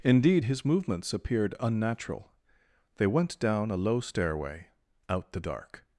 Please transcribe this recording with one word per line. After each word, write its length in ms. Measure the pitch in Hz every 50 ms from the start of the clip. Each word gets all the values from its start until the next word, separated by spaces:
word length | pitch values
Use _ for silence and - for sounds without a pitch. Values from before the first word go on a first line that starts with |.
| -
Indeed, 420 | 135 127 127 120 165 190 175 120
his 220 | 117 135 131 -
movements 480 | 139 156 196 185 - 95 85 - - -
appeared 420 | 98 - - 123 110 104 98 - -
unnatural. 720 | 123 117 113 110 110 113 117 - - - - 50 - _ _ _ _ _ _ _ _ _ _ _ _ _ _
They 120 | - 107
went 320 | 98 107 160 175 170 - _
down 320 | - 110 107 104 104 110
a 60 | 98
low 220 | 90 92 107 117 123
stairway, 680 | 117 - - 107 87 82 78 76 71 71 76 80 85 _ _ _ _ _ _ _ _ -
out 240 | 92 92 - _
the 80 | - 90
dark. 460 | 82 85 69 53 - _ - - _ _ _